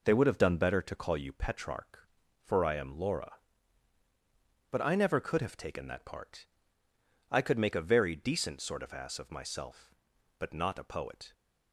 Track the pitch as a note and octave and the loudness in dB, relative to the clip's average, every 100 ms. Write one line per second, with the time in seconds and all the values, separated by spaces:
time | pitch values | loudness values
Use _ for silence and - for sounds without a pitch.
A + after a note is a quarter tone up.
0 | - A2 C3 A2 F#2+ E2+ F2+ F#2+ - - | 4 6 4 6 4 6 2 2 -2 -8
1 | - D#2 C2+ - - - - B1+ - - | -2 -2 -4 -6 -4 -4 -6 -8 -10 -20
2 | _ _ _ _ - G2 E2 D2 C2+ D2 | _ _ _ _ 0 2 2 0 -6 -4
3 | F#2+ E2+ - - _ _ _ _ _ _ | -2 -2 -6 -16 _ _ _ _ _ _
4 | _ _ _ _ _ _ _ B2+ C#3 F#3+ | _ _ _ _ _ _ _ -2 0 2
5 | G3+ C#3+ - - A2+ - D#2 - C2+ B1 | 2 0 0 -2 -2 -6 -10 -8 -10 -12
6 | - - - - - _ _ _ _ _ | -10 -14 -14 -20 -20 _ _ _ _ _
7 | _ _ _ B2 - A#2+ G#2+ - E2+ A#2 | _ _ _ 0 4 4 4 2 6 6
8 | F#2+ D#2 B2 E3+ - C#2 - C#2+ B1+ C2+ | 6 0 -2 -2 -4 -6 -8 -8 -8 -10
9 | C2 - C#2 D2 C2 - C2 - - _ | -10 -10 -10 -10 -8 -8 -10 -14 -20 _
10 | _ _ _ _ F2+ D#2 F2+ - - F2 | _ _ _ _ -8 -2 -2 -4 -8 -6
11 | C#2 - - _ _ _ _ | -6 -10 -20 _ _ _ _